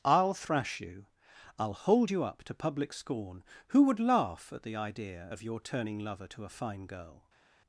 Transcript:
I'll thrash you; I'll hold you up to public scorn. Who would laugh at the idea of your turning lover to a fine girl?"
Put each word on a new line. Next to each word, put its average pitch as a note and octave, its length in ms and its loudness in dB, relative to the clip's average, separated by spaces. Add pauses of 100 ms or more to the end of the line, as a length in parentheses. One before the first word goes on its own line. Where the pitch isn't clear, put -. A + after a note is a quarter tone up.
I'll F#3 300 6
thrash - 480 -2
you; F#2+ 240 -12 (540)
I'll G#2+ 140 0
hold G#3 380 4
you F#3+ 140 0
up G#2 220 -4
to - 100 -10
public C#3 380 -4
scorn. F#2+ 500 -8 (260)
Who C#4 140 8
would C4 160 4
laugh A3 540 2
at - 100 -12
the A2 140 -6
idea G2+ 520 -8
of A2 140 -10
your A2+ 180 -6
turning G#2+ 380 -4
lover G#2 280 -8
to G#2+ 180 -12
a F#2 40 -12
fine G2+ 380 -8
girl?" E2+ 380 -14 (440)